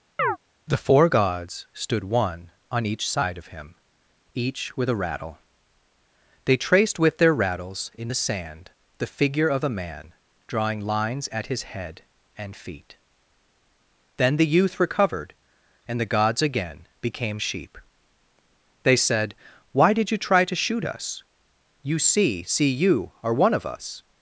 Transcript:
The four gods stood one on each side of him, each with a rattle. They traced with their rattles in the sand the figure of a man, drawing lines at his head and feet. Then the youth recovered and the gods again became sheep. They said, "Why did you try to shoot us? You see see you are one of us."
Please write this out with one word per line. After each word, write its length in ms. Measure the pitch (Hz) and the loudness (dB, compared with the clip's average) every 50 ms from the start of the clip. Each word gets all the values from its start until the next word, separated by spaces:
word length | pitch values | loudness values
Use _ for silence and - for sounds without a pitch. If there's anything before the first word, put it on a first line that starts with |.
| _ _ _ - 571 480 403 - _ _ _ _ _ - | _ _ _ -2 -2 -2 -2 -4 _ _ _ _ _ -4
The 160 | 143 - - | -4 -2 2
four 240 | - 139 139 160 170 | 4 6 6 6 4
gods 580 | 147 113 101 92 87 87 87 87 - - - _ | 4 2 2 2 -2 -4 -8 -12 -14 -16 -18 _
stood 320 | _ - - - 123 107 95 | _ -14 -6 -4 -4 -4 -2
one 460 | 95 107 120 110 92 85 85 87 85 _ _ _ _ | -2 -2 0 0 -2 -4 -10 -16 -20 _ _ _ _
on 140 | 127 120 117 | -4 -2 -2
each 240 | 104 110 - - - | -2 -4 -4 -6 -4
side 300 | - - 98 90 87 87 | -4 -2 -4 -4 -6 -10
of 80 | - | -14
him, 280 | - 92 80 76 78 85 _ _ _ _ _ _ _ _ _ _ _ _ | -14 -16 -16 -16 -16 -20 _ _ _ _ _ _ _ _ _ _ _ _
each 420 | 120 117 113 - - - - - | -4 -4 -4 -4 -6 -12 -8 -4
with 140 | - 127 120 | -4 -2 0
a 60 | 120 | 0
rattle. 420 | 101 92 82 78 - 73 82 82 _ _ _ _ _ _ _ _ _ _ _ _ _ _ _ _ _ _ _ _ _ _ | -2 -2 -4 -4 -6 -8 -12 -14 _ _ _ _ _ _ _ _ _ _ _ _ _ _ _ _ _ _ _ _ _ _
They 140 | - 131 123 | 2 2 2
traced 400 | - - 180 190 220 214 - - | 4 4 6 6 6 4 2 2
with 180 | 160 160 - | 2 2 4
their 180 | - 165 165 156 | 4 4 4 4
rattles 560 | 120 98 92 90 87 87 92 95 - - - _ | 4 0 0 -2 -4 -8 -10 -10 -10 -12 -12 _
in 160 | - 117 | -10 -8
the 80 | 117 127 | -6 -4
sand 560 | - - - 110 95 85 80 78 80 90 - _ _ _ _ _ | -4 -4 -4 -4 -4 -6 -10 -14 -16 -20 -20 _ _ _ _ _
the 80 | _ 127 | _ -6
figure 420 | - - - 147 139 139 147 156 | -6 0 0 0 0 2 0 0
of 160 | 160 139 135 143 | 0 0 0 -2
a 60 | 139 | -2
man, 440 | 113 95 87 85 76 73 76 82 _ _ _ _ _ _ _ | -2 -4 -6 -8 -10 -12 -16 -18 _ _ _ _ _ _ _
drawing 400 | - - 113 107 107 110 107 101 | -6 -4 -2 -2 -2 -2 -4 -4
lines 400 | 107 107 107 107 110 127 143 139 | -2 -2 0 -2 -2 -4 -6 -8
at 180 | - - 110 107 | -8 -8 -8 -6
his 160 | - 135 113 | -4 -6 -6
head 400 | - - - 98 90 85 87 - _ _ _ _ _ _ _ | -6 -10 -10 -10 -10 -10 -12 -16 _ _ _ _ _ _ _
and 200 | - 104 98 95 | -14 -12 -12 -12
feet. 420 | - - 98 82 71 - _ - _ _ _ _ _ _ _ _ _ _ _ _ _ _ _ _ _ _ _ _ _ _ _ _ | -14 -14 -14 -14 -14 -16 _ -20 _ _ _ _ _ _ _ _ _ _ _ _ _ _ _ _ _ _ _ _ _ _ _ _
Then 200 | - 127 127 147 | 0 2 2 4
the 100 | 151 165 | 2 2
youth 320 | 151 151 175 196 185 - - | 4 6 4 4 2 2 0
recovered 560 | 180 - - - 202 185 - 82 73 - - _ _ _ _ _ _ _ _ _ _ | -2 0 2 2 2 2 2 -6 -8 -10 -16 _ _ _ _ _ _ _ _ _ _
and 120 | - 120 120 | -6 -4 -4
the 120 | 117 104 | -2 0
gods 300 | - 107 107 110 117 - | 2 2 2 2 2 0
again 460 | 156 147 123 117 90 85 76 80 82 _ _ _ | -2 0 0 -2 -4 -4 -10 -16 -20 _ _ _
became 380 | - 120 - - 123 107 107 | -6 -6 -4 -4 -6 -4 -4
sheep. 400 | 107 - - - 87 71 - _ - _ _ _ _ _ _ _ _ _ _ _ _ _ _ _ _ _ _ _ _ | -4 -6 -6 -6 -8 -10 -12 _ -20 _ _ _ _ _ _ _ _ _ _ _ _ _ _ _ _ _ _ _ _
They 140 | _ 135 131 | _ 4 4
said, 400 | 123 - - 123 110 107 104 - _ - - - - _ _ | 4 4 0 0 0 -2 -4 -6 _ -20 -20 -20 -20 _ _
"Why 220 | - 131 151 190 214 | 4 4 6 6 6
did 160 | 220 220 - | 2 2 0
you 80 | 226 | 0
try 280 | 208 - - 196 180 185 | -2 2 2 4 4 4
to 100 | 180 180 | 2 -2
shoot 280 | - - - 226 240 175 | -4 -2 -2 -2 -4 -4
us? 380 | - - - - - - - _ _ _ _ _ _ _ _ _ _ _ _ | -6 -8 -8 -10 -12 -12 -12 _ _ _ _ _ _ _ _ _ _ _ _
You 160 | _ 135 160 156 | _ -4 -2 2
see 460 | - - - 214 208 147 98 85 92 | 2 4 4 4 4 2 2 -2 -4
see 260 | - - - 147 139 | -4 0 2 2 2
you 400 | 127 127 170 196 165 110 85 - _ _ - | 2 2 4 4 4 2 0 -4 _ _ -2
are 100 | 113 117 | 0 2
one 200 | 131 175 226 220 | 4 4 4 2
of 120 | 113 - | 0 -2
us." 380 | 71 58 - - - - - _ _ _ _ | -6 -10 -8 -12 -14 -14 -16 _ _ _ _